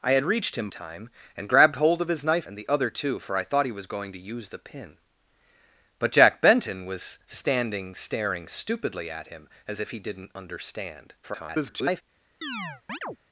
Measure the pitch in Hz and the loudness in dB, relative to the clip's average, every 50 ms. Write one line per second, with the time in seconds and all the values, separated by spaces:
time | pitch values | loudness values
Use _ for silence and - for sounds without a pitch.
0 | - 123 135 151 139 165 214 233 - - - 127 107 101 - - 87 80 82 87 | 4 4 4 4 4 2 0 0 -2 -4 -4 -4 -6 -6 -8 -10 -10 -10 -10 -12
1 | 110 117 _ - - - _ - 101 104 123 135 151 156 143 127 151 160 170 165 | -12 -14 _ -20 -20 -16 _ -10 -2 4 8 8 8 8 6 4 4 4 4 4
2 | 170 160 170 156 135 156 160 175 - 85 101 101 107 - 139 139 135 113 - - | 0 -2 -2 0 0 0 0 0 -2 -6 -12 -10 0 0 2 2 2 0 0 -2
3 | - 143 120 90 - - 98 95 92 - 143 139 143 127 107 101 95 - - 101 | -2 -2 -2 -2 -4 -2 -2 -2 0 2 2 2 2 0 -2 -6 -6 -6 -6 -6
4 | 101 98 92 92 92 98 117 120 107 - - 90 _ - - 143 110 80 76 _ | -6 -6 -10 -12 -10 -8 -8 -8 -8 -10 -12 -14 _ -14 -14 -14 -14 -14 -18 _
5 | _ _ _ _ _ _ _ _ _ _ _ _ _ _ _ _ _ _ _ _ | _ _ _ _ _ _ _ _ _ _ _ _ _ _ _ _ _ _ _ _
6 | 120 117 - 147 131 107 - - - 175 233 254 - 110 95 92 92 92 95 90 | -2 4 10 10 10 10 10 8 6 6 6 6 2 -2 -6 -6 -6 -6 -6 -6
7 | - - - - _ - - - - 147 135 127 120 113 104 98 95 92 92 - | -6 -10 -12 -14 _ -10 -10 -4 0 0 0 2 0 -2 -4 -6 -6 -8 -8 -10
8 | - - 135 113 107 101 92 87 82 80 - - - - 233 233 - 120 87 90 | -6 -4 -2 -2 0 -2 -2 -4 -6 -10 -10 -8 -4 -4 -4 -2 -2 -4 -4 -4
9 | 85 82 80 80 76 - 85 80 76 _ - - _ - 107 104 107 - - 110 | -8 -6 -8 -10 -10 -12 -14 -16 -16 _ -20 -16 _ -8 -6 -6 -6 -6 -6 -8
10 | 98 110 95 95 95 - _ 98 95 85 87 82 - - - 110 98 87 78 73 | -8 -8 -8 -8 -12 -12 _ -14 -10 -10 -10 -10 -10 -10 -8 -8 -8 -8 -10 -14
11 | - - - _ - - 101 - 80 78 - 156 143 120 - - 127 165 185 - | -18 -20 -20 _ -10 -10 -8 -8 -8 -6 -4 -4 -4 -4 -6 -2 -2 -2 -2 -2
12 | _ _ _ _ _ _ _ _ 302 285 247 214 185 165 143 - _ - 233 349 | _ _ _ _ _ _ _ _ -10 -8 -8 -8 -10 -10 -12 -16 _ -14 -12 -10
13 | - - - _ _ _ | -10 -12 -12 _ _ _